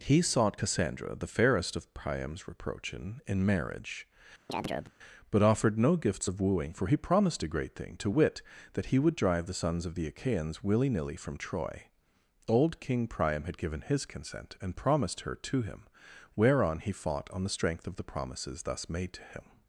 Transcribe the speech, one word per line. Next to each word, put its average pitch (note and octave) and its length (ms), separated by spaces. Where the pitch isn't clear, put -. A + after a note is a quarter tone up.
He D#3 220
sought A2 340
Cassandra, C#2 580
the C2 140
fairest A2 480
of - 180
Priam's C#2+ 500
reproachin, - 800
in F#2+ 200
marriage, D2+ 640
but G2+ 120
offered G#2+ 360
no D3 200
gifts G#2 320
of F#2+ 120
wooing, F#2 360
for F#2 120
he A#2 100
promised F#3+ 460
a E2 40
great D2+ 280
thing, - 220
to G2+ 140
wit, C3 320
that - 140
he C3 120
would D#3+ 160
drive F2 300
the F2+ 80
sons E2+ 320
of E2+ 100
the E2+ 100
Achaeans D#2+ 560
willy A2+ 280
nilly D#2 260
from D2 220
Troy; - 480
old C#3 360
King A#2+ 260
Priam D2+ 380
had E2+ 120
given D#2 220
his C#3+ 240
consent - 560
and F#2 160
promised C3 460
her - 120
to - 280
him, A#1+ 260
whereon G#2+ 440
he G2 120
fought D2+ 380
on F#2+ 140
the F#2+ 120
strength E2 320
of E2+ 80
the - 80
promises C2 600
thus - 260
made F2+ 240
to - 100
him. - 200